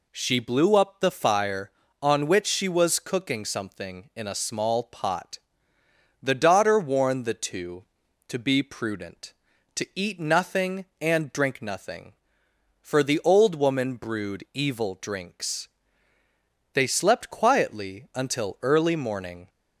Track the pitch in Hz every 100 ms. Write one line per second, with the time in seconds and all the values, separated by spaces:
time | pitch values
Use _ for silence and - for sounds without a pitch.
0 | _ - - 127 113 120 180 202 196 _
1 | 185 - 123 104 101 98 98 _ _ _
2 | 143 147 147 202 - - 190 175 170 -
3 | - 190 180 117 104 107 98 _ 98 90
4 | 98 - 104 95 - 107 110 117 120 -
5 | 101 87 - - _ _ _ _ _ _
6 | _ _ - 131 156 190 214 214 147 135
7 | 131 131 117 107 - 98 87 90 _ _
8 | _ _ _ 123 113 135 135 - 113 101
9 | 87 - - _ _ _ _ - - -
10 | 208 180 151 165 185 190 185 190 190 _
11 | 156 165 143 - 139 - 110 95 - 87
12 | 92 _ _ _ _ _ _ _ - 151
13 | 143 156 170 196 220 160 139 135 127 123
14 | 110 110 101 98 - 135 143 117 107 92
15 | - 98 87 _ - - - _ _ _
16 | _ _ _ _ _ _ _ - 131 -
17 | 180 240 - - 226 262 143 107 98 95
18 | 143 131 131 - 101 - 127 156 165 165
19 | 120 101 90 87 90 _ _ _